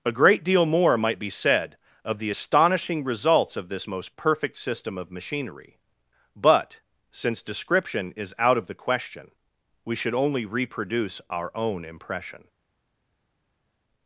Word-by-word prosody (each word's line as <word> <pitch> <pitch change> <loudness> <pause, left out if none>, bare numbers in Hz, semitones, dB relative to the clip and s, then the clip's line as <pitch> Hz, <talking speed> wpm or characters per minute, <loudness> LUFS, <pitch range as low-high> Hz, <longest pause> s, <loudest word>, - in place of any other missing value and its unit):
A 120 - +1
great 145 - +6
deal 185 0 +5
more 165 -3 +4
might 110 0 0
be 105 - -5
said - - +1 0.3
of 110 -1 -3
the 105 0 -3
astonishing 170 - +3
results 135 +6 +2
of 90 - -7
this 95 +3 -7
most 95 -2 -8
perfect 155 -3 0
system 115 -6 -6
of 90 -1 -9
machinery. 120 +9 -8 0.6
But, - - +4 0.3
since 115 -2 -2
description 105 - -1
is 100 -3 -8
out 120 +1 +5
of - - -4
the - - -10
question, - - -4 0.5
we 115 0 -4
should 115 +1 -2
only 130 -2 0
reproduce 115 -3 -3
our 85 0 -5
own 110 -6 -3
impression. 80 0 -10
115 Hz, 140 wpm, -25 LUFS, 100-145 Hz, 0.6 s, great